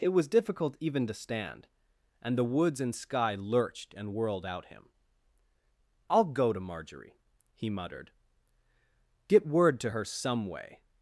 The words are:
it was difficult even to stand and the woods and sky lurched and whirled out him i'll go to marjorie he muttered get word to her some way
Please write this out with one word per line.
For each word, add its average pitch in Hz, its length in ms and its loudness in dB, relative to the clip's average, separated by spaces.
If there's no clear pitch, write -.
it 185 80 2
was 180 180 4
difficult 185 520 0
even 139 260 0
to 107 80 -6
stand 98 540 -8
and 123 120 0
the 123 80 2
woods 139 380 0
and 120 120 -2
sky 113 420 -2
lurched 107 580 -2
and 101 220 -8
whirled 104 320 -2
out 90 200 -8
him 50 220 -20
i'll 214 160 6
go 127 300 2
to 98 40 -4
marjorie 82 600 -12
he 113 140 -6
muttered 87 420 -8
get 202 180 6
word 156 360 4
to 117 80 -2
her 107 160 -4
some 120 420 -4
way 71 360 -12